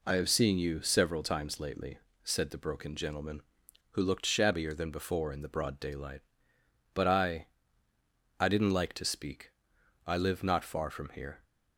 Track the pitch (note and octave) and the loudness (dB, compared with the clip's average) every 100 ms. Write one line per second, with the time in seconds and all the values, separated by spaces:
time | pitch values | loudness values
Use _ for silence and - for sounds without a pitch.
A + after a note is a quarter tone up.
0 | - F#2 F#2+ - A2+ F#2 F2 D#2+ - - | 2 2 4 4 4 4 2 0 2 4
1 | E2+ E2 - D#2+ D2+ - D2 - C#2 - | 4 0 -2 -4 -4 -6 -8 -6 -10 -12
2 | _ _ - - D2 C#2+ D#2 C#2+ D2 D2 | _ _ -4 -2 -2 -4 -6 -6 -8 -4
3 | D#2 D2+ D2+ D2+ _ _ - _ _ - | -4 -4 -8 -10 _ _ -20 _ _ 0
4 | F#2 F#2 - - G#2+ E2 D#2 D#2 E2 D2+ | 0 0 0 4 4 2 -2 -4 -4 -6
5 | - E2+ D2+ C#2+ D2 D#2 C#2+ C#2 D2 C#2+ | -4 -2 -2 -6 -6 -4 -4 -6 -8 -8
6 | C#2+ C2+ _ _ _ _ _ _ _ - | -10 -12 _ _ _ _ _ _ _ 2
7 | F#2 F#2 F#2 E2 - _ _ _ _ _ | 4 4 2 -2 -10 _ _ _ _ _
8 | _ _ _ _ F#2+ G#2 G#2 F#2 E2+ - | _ _ _ _ 2 4 4 4 0 -4
9 | - - C#2+ C2+ - _ _ _ _ _ | -4 -4 -8 -12 -18 _ _ _ _ _
10 | - F2 F#2+ F2+ F#2+ E2+ - E2 D2+ - | -2 2 2 2 2 2 2 -4 -4 -6
11 | D2 - C2+ - _ _ _ | -10 -10 -12 -12 _ _ _